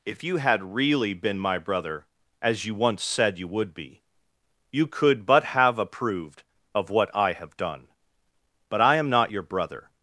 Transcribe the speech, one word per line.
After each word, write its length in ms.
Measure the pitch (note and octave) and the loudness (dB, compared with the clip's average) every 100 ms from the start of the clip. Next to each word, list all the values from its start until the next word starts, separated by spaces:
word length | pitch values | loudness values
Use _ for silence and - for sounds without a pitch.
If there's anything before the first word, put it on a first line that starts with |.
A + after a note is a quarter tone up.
If 180 | - - | -10 -10
you 140 | E3 F3+ | -6 0
had 360 | C3+ A2 F#2+ | 2 2 0
really 380 | G#2+ C#3+ D3 G#2+ | -2 0 0 -2
been 240 | F#2 G#2+ G2 | -2 -4 -2
my 200 | F#2+ F#2 | -2 -2
brother, 480 | E2 F#2 D#2+ D#2 _ _ _ _ | -2 -4 -4 -12 _ _ _ _
as 240 | A#2 A2 | -4 -2
you 80 | G#2 | -6
once 300 | G#2 A#2 G2+ | -2 -2 -2
said 340 | - - G#2+ F2+ | -6 0 0 0
you 100 | F2+ | -6
would 260 | G#2+ G#2+ | -4 -6
be, 280 | E2 C#2 - _ _ _ _ _ _ _ | -8 -16 -18 _ _ _ _ _ _ _
you 160 | C3+ D#3 | -4 -4
could 380 | - D3 B2 | 2 2 2
but 180 | G2+ C#3+ | 4 4
have 340 | - C3 B2+ A#2 | 4 4 4 4
approved 680 | F#2+ - A#2+ F#2 D#2 - _ _ _ | -6 -4 -4 -4 -8 -16 _ _ _
of 160 | G#2 F#2 | -6 0
what 260 | G#2+ G2+ | 0 2
I 180 | G2+ G2 | 2 0
have 220 | E2+ E2 - | -2 -12 -8
done." 300 | F2 C#2 C2+ _ _ _ _ _ _ _ _ | -6 -6 _ _ _ _ _ _ _ _ _
"But 120 | G#2+ | 4
I 140 | A#2+ | 4
am 140 | D#3 D3 | 4 2
not 220 | B2 A2+ | 2 2
your 140 | G2+ | -2
brother." 460 | D#2+ F#2 E2 C#2 _ _ | -4 -4 -4 -6 _ _